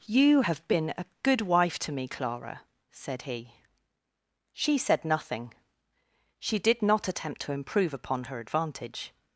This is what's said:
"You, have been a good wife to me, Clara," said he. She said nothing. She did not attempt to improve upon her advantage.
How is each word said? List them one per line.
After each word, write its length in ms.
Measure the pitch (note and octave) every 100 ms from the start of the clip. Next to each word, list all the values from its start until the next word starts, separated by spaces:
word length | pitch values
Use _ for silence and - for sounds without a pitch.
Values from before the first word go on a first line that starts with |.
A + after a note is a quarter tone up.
"You, 360 | - A#3 C#4+ D4
have 280 | F#3 D#3+ -
been 260 | F3 D#3+ -
a 80 | F3+ _
good 180 | C4+ B3+
wife 360 | G3 F3 F3 -
to 120 | -
me, 160 | C#3 B2+
Clara," 540 | - B2+ A#2+ B2 - _ _ _
said 320 | - - B2+
he. 340 | D3 A#2+ A#2 _ _ _ _ _ _ _ _ _ _
She 240 | - - D4
said 280 | - D#3+
nothing. 480 | D#3+ D#3 - A2+ A#2+ _ _ _ _ _ _ _ _ _
She 200 | - G#3+
did 240 | A3 A#3
not 240 | G#3 G#3 -
attempt 340 | - D#3 -
to 100 | -
improve 400 | C#3+ C#3 G#3 F3+
upon 320 | C#3 - B2+
her 140 | B2 B2+
advantage. 760 | A2+ D#3 D#3+ - A#2 - - _ _